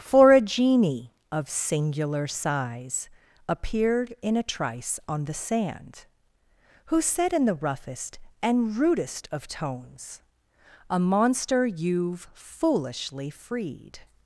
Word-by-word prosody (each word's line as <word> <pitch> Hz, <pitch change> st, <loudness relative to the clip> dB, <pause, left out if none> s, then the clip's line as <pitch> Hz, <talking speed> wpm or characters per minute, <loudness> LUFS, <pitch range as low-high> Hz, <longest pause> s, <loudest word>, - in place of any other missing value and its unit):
For 270 Hz, 0 st, +10 dB
a 265 Hz, -, +10 dB
genie 200 Hz, -, +2 dB, 0.2 s
of 150 Hz, -2 st, -4 dB
singular 150 Hz, -2 st, -1 dB
size 130 Hz, -4 st, -3 dB, 0.4 s
Appeared 235 Hz, +1 st, -1 dB
in 215 Hz, +2 st, 0 dB
a 235 Hz, -, 0 dB
trice 125 Hz, -, -4 dB
on 150 Hz, -1 st, -4 dB
the 155 Hz, -, -7 dB
sand, 225 Hz, +6 st, -5 dB, 0.8 s
Who 325 Hz, 0 st, +2 dB
said 350 Hz, +3 st, +2 dB
in 315 Hz, -6 st, +3 dB
the 200 Hz, -9 st, 0 dB
roughest 135 Hz, -3 st, -6 dB, 0.2 s
and 230 Hz, -1 st, +1 dB
rudest 325 Hz, +7 st, 0 dB
of 150 Hz, -4 st, -8 dB
tones: 130 Hz, -4 st, -9 dB, 0.7 s
"A 180 Hz, -, 0 dB
monster 245 Hz, +7 st, +3 dB
you've 175 Hz, -2 st, -3 dB
foolishly 135 Hz, -, -3 dB
freed! 190 Hz, -, -9 dB
180 Hz, 115 wpm, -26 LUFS, 145-240 Hz, 0.8 s, For